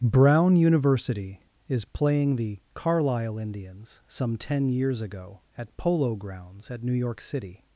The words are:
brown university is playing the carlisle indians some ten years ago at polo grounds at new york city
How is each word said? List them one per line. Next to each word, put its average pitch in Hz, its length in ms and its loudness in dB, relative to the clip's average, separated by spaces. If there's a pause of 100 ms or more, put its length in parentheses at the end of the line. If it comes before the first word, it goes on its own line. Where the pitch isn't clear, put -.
brown 143 520 6
university 135 840 2 (280)
is 123 160 -2
playing 147 500 0
the 110 220 -4 (160)
carlisle 127 640 -2
indians 104 720 -10
some 117 280 -4
ten 139 320 -2
years 127 320 0
ago 95 420 -10 (140)
at 120 220 -12
polo 151 380 0
grounds 95 560 -12
at 120 100 -10
new 123 100 -2
york 123 300 -2
city 101 440 -8 (100)